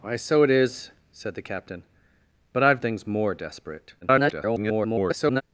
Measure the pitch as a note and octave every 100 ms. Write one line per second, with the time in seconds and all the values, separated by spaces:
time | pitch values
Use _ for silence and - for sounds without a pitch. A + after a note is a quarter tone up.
0 | G#2+ A#2 - D3+ C#3+ C3 B2+ - - _
1 | _ - A2 F2 - F#2+ - F2 - _
2 | _ _ _ _ _ B2+ C#3 B2+ A#2 G#2+
3 | - G#2 G#2+ F2+ D#2+ - - D#2 - _
4 | F2+ C3 D3 D#2 G#2 G#2+ G#2+ A2 G#2+ A2+
5 | F#2 - D3 C3 -